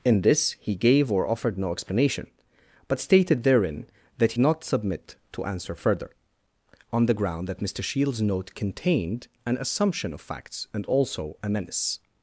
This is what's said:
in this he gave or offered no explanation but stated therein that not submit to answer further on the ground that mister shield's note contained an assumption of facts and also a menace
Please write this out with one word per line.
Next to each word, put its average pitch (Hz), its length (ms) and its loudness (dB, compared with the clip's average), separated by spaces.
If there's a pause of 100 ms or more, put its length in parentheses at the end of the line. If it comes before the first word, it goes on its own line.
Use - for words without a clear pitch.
in 113 180 4
this 120 380 2
he 104 160 -4
gave 127 360 4
or 92 180 0
offered 110 280 -2
no 95 140 -2
explanation 107 560 -2 (600)
but 135 120 -2
stated 180 440 4
therein 101 420 2 (320)
that 117 200 2
not 151 260 2
submit 104 520 -4 (160)
to - 120 -6
answer 92 300 -6
further 98 360 0 (800)
on 117 140 4
the 117 80 2
ground 90 340 -2
that 92 140 -6
mister 101 200 -6
shield's 135 400 -2
note 98 320 -2
contained 107 720 -2 (200)
an 120 120 0
assumption 131 560 -2
of 73 80 -14
facts - 500 -12
and 104 140 -4
also 92 560 -2
a 104 80 -4
menace - 500 -4 (240)